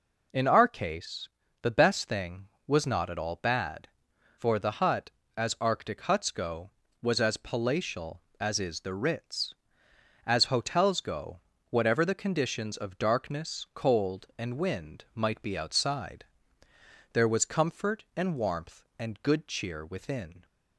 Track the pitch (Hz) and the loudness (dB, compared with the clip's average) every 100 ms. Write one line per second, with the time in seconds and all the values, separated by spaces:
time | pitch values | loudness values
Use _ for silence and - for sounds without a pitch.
0 | _ _ _ 135 131 190 240 - 87 80 | _ _ _ 0 6 6 6 2 -6 -6
1 | - - - _ _ _ 120 117 170 - | -10 -14 -14 _ _ _ 0 6 6 4
2 | - 104 87 92 98 _ - 147 147 107 | -4 -4 -4 -10 -18 _ 0 0 2 -2
3 | 117 85 82 85 117 123 82 80 - _ | -2 -4 -4 -2 0 0 -2 -8 -18 _
4 | _ _ _ _ 117 107 104 - 185 120 | _ _ _ _ 0 2 0 2 0 0
5 | - _ _ - 113 - 113 110 - - | -4 _ _ -4 -4 0 0 0 -4 -6
6 | - 202 - - 85 82 92 _ _ _ | 0 0 0 -4 -6 -6 -10 _ _ _
7 | 117 117 110 - - 123 117 156 - - | 0 2 2 -2 -6 -2 0 -2 -4 -8
8 | 80 87 _ _ 107 104 90 80 95 95 | -10 -12 _ _ -2 -2 -4 -6 -8 -2
9 | 139 156 _ - - - _ _ _ _ | -2 -2 _ -8 -8 -8 _ _ _ _
10 | _ _ - 120 - 123 - 175 196 180 | _ _ 0 2 4 0 2 4 4 2
11 | - 80 80 85 _ _ _ 120 113 120 | -4 -6 -8 -14 _ _ _ 2 4 4
12 | 170 190 202 165 127 - 110 - 101 95 | 2 0 -2 0 -2 -2 -6 -6 -10 -2
13 | 110 123 - 147 160 - - - 143 117 | 2 2 0 -8 -8 -12 -12 -2 4 4
14 | 95 92 - - 120 120 185 110 78 78 | 2 -4 -12 -10 -8 -4 -4 -4 -8 -18
15 | - - 110 110 107 90 80 - 143 143 | -14 -2 -2 -2 -4 -4 -2 -2 -2 -4
16 | 87 - - _ _ _ _ _ - - | -8 -14 -20 _ _ _ _ _ -20 -20
17 | _ 117 113 113 - - 160 - 202 220 | _ 2 4 4 0 2 0 0 -4 -4
18 | - - 185 147 104 85 85 - _ - | -8 -4 -2 0 -2 -2 -6 -20 _ -10
19 | 113 104 - 160 - - 98 78 78 95 | -8 -4 0 0 0 -8 -6 -8 -8 -10
20 | - 135 85 90 _ _ _ | -6 -8 -8 -16 _ _ _